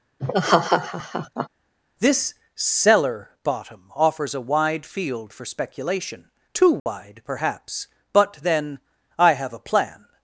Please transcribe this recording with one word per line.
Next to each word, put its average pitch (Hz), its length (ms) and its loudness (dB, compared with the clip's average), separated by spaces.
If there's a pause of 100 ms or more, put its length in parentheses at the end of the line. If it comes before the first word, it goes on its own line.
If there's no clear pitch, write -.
(2000)
"This - 360 0 (180)
cellar 139 800 0 (100)
bottom 107 540 -6
offers 151 400 0
a 131 60 -6
wide 156 440 -2
field 123 480 -8
for 123 120 -14
speculation. 135 840 -8 (240)
Too 359 180 6
wide, 104 540 -6
perhaps, 135 640 -6 (240)
but, 202 300 2
then, 151 380 -2 (380)
I 170 160 6
have 131 200 -4
a 113 60 -12
plan." - 460 -2 (180)